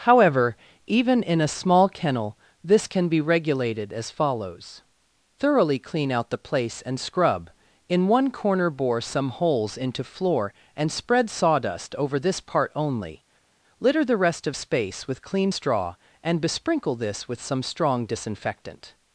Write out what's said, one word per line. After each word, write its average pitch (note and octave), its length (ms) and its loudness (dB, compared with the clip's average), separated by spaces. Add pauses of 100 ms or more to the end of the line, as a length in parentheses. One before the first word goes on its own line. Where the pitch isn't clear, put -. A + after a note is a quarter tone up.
However, D3+ 520 6 (300)
even A#3+ 340 2
in E3+ 200 2
a D3+ 160 -2
small F#3 300 4
kennel B2 480 -2 (280)
this G3 240 4
can F3+ 200 0
be D#3+ 140 2
regulated C3+ 720 0
as A2+ 160 -8
follows: A2+ 720 -4 (560)
Thoroughly A3 400 4
clean C#3+ 340 -2
out A#2+ 200 0
the A#2+ 80 -4
place B2 420 -4
and B2+ 180 -6
scrub; G#2 520 -2 (360)
in F3+ 200 2
one B3+ 240 2
corner F#3 400 0
bore C3 280 0
some C3+ 300 -4
holes B2 480 0
into C3 260 -4
floor C3 520 -2 (200)
and D3+ 160 -2
spread A#3+ 380 0
sawdust C3 680 0
over C#3 220 -2
this F3 220 -2
part - 340 -2
only; A#2 500 -4 (540)
litter C#4+ 260 2
the A#3 120 2
rest E3+ 320 0
of C3+ 80 -6
space - 520 -4
with C3 140 -6
clean G3 300 0
straw G#2 480 -2 (280)
and E3+ 160 0
besprinkle E3 560 -2
this A2 320 -6
with A#2+ 140 -8
some C3 220 -4
strong B2+ 420 0
disinfectant. - 880 -8 (220)